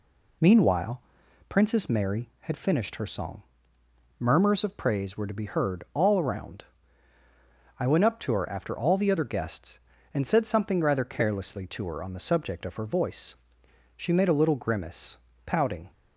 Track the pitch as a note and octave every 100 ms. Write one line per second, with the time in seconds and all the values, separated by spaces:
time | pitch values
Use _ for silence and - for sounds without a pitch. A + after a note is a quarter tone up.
0 | _ _ _ _ E3 A3+ A#2 F2 F#2+ C3
1 | _ _ _ _ _ G3 G#3 A3+ - A2
2 | G2 G#2 B2 _ - - - D3 G#2 -
3 | G#2+ - F2 G2 - _ _ _ _ _
4 | _ _ A#2+ D3 G3+ G#3 G3+ - C3+ G#2
5 | G2 G2+ G#2 G#2 G#2 E3 A2 F2+ - C#3+
6 | F#3+ G3+ C#3+ F#2+ - - - _ _ _
7 | _ _ _ _ _ _ _ - B2+ D#3
8 | G#3+ A3+ - G#2 F2 G2 - G2+ B2+ F#3+
9 | G3+ F#3+ C3 G2 E2 - - - _ _
10 | _ C#3+ C3+ A3 A3 A3 G#3+ F#3 D3+ C3+
11 | B2 - A2 G2 - G#2 F#2 - F#2 D#2
12 | F#2 F2+ - E3+ - F2 F2+ - A2 F3+
13 | A#2 - - - _ _ _ _ _ -
14 | - F3 F#3+ D3 D#3 C#3 - G#2+ E2 -
15 | - - _ _ - F3 C3 F2 F#2 _
16 | _